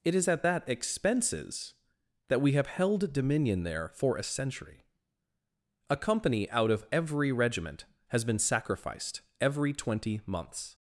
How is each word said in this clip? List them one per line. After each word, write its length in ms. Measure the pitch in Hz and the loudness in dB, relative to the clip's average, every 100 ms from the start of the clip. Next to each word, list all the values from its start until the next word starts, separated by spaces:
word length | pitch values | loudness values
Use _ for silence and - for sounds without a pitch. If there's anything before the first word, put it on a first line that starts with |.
It 120 | 170 | 2
is 120 | 185 185 | 2 2
at 180 | 165 | 2
that 260 | 175 175 - | 2 0 -2
expenses 1040 | 120 - - 190 247 - 78 53 - - _ _ _ _ _ _ | -4 -4 0 2 2 0 -4 -8 -12 -12 _ _ _ _ _ _
that 140 | 127 | 2
we 120 | 143 | 4
have 140 | 143 139 | 4 0
held 460 | - 190 208 190 | 0 2 2 0
dominion 500 | 139 131 151 131 92 | 0 2 4 4 2
there 260 | 85 80 82 | 0 -4 -6
for 280 | - 135 95 | 0 0 0
a 60 | |
century; 580 | - - 135 - - - _ _ _ _ _ _ _ _ _ _ _ | -4 -4 -4 -6 -14 -20 _ _ _ _ _ _ _ _ _ _ _
a 60 | 147 | -4
company 520 | - 220 208 110 101 | 0 2 2 2 0
out 200 | 117 110 | 2 4
of 160 | 107 - | 2 2
every 400 | 156 165 147 143 | -2 0 0 0
regiment 540 | 123 120 - 80 71 - _ _ | 2 2 0 -8 -12 -20 _ _
has 160 | 120 | -2
been 140 | 117 107 | 0 0
sacrificed 840 | - 117 - 95 - - - - _ _ | 2 0 -2 -4 -4 -8 -10 -12 _ _
every 320 | 135 143 143 | 0 2 -2
twenty 480 | 143 - 107 113 107 | -2 -2 -2 -2 -4
months. 520 | 101 87 - - - _ _ | -4 -6 -6 -12 -14 _ _